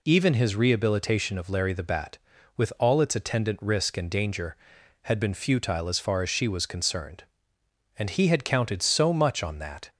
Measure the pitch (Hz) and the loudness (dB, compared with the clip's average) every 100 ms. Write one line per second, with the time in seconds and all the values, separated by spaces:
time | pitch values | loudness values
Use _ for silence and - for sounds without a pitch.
0 | - 180 180 120 120 98 123 113 110 104 | 6 4 6 4 2 4 2 4 2 0
1 | - 110 - 95 87 95 95 92 85 82 | 0 -2 0 -4 -2 -2 0 -2 -2 -4
2 | 76 - _ _ _ - 117 - 120 143 | -4 -16 _ _ _ -2 -2 2 2 4
3 | 147 110 - 113 110 104 104 104 - - | 2 -2 -2 -2 0 -2 0 0 0 -4
4 | 87 101 104 95 85 - - - - _ | -2 -2 -2 -4 -8 -10 -20 -20 -20 _
5 | - 110 104 98 - 131 - 85 85 87 | -4 0 0 -2 0 0 0 -2 -2 -2
6 | - 95 90 - 120 92 - 87 - 90 | -2 -2 -2 -2 -2 -2 -6 -4 -4 -4
7 | 76 82 - _ _ _ _ _ _ - | -10 -16 -20 _ _ _ _ _ _ -6
8 | 104 - 190 165 - 131 120 92 - - | -4 2 4 2 2 0 0 -2 0 2
9 | 160 165 151 - 82 76 76 73 - | 2 4 0 0 -6 -6 -10 -12 -18